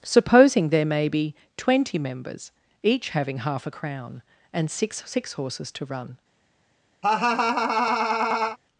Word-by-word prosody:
Supposing 240 - +7
there 155 -1 +3
may 150 0 0
be 150 0 -2 0.2
twenty 255 -7 +1
members, 130 -3 -9 0.3
each 235 +4 +1
having 135 -3 -3
half 140 +2 -5
a - - -7
crown; 135 -5 -10 0.3
and 160 -2 -2
six 220 -1 -4
six 255 -2 -5
horses 130 -3 -8
to 150 - -8
run. 130 -2 -11
150 Hz, 115 wpm, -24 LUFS, 135-220 Hz, 0.3 s, Supposing